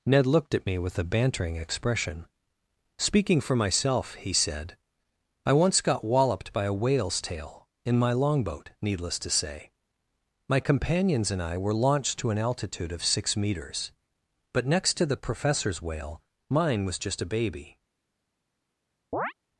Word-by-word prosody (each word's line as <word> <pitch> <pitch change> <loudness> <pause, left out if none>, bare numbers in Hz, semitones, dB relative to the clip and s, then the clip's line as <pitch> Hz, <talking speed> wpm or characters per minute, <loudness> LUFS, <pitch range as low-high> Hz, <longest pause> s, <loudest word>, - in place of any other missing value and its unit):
Ned 135 +2 +6
looked 155 +3 +3
at - - -3
me 95 -3 -2
with 90 0 -5
a - - 0
bantering 90 -3 0
expression. 85 0 -3 0.7
"Speaking 195 -5 +4
for 135 0 -1
myself," 115 +4 +1
he - - -8
said, 75 +4 +1 0.7
"I 135 - +4
once 185 +6 +6
got - - 0
walloped 125 +2 +2
by - - -2
a 100 0 -1
whale's 125 +5 +1
tail, - - -10 0.2
in 120 0 +3
my 120 0 +3
longboat, 135 -2 -1
needless 90 -6 -3
to - - -7
say. - - 0 0.8
My 135 - +3
companions 150 - +1
and 95 -2 -3
I 85 0 -5
were 100 +3 -1
launched 135 +3 +2
to 120 - -1
an 105 - -1
altitude 110 -7 -4
of 85 -2 -6
six - - +2
meters. 100 -6 -4 0.6
But 125 0 +1
next 175 +7 +3
to 180 - +2
the 130 -6 -1
professor's 120 - -2
whale, 80 -1 -9 0.3
mine 145 -7 +2
was 95 -2 -3
just 100 -3 -4
a - - -6
baby." 110 -1 -4
115 Hz, 155 wpm, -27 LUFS, 95-135 Hz, 0.8 s, Ned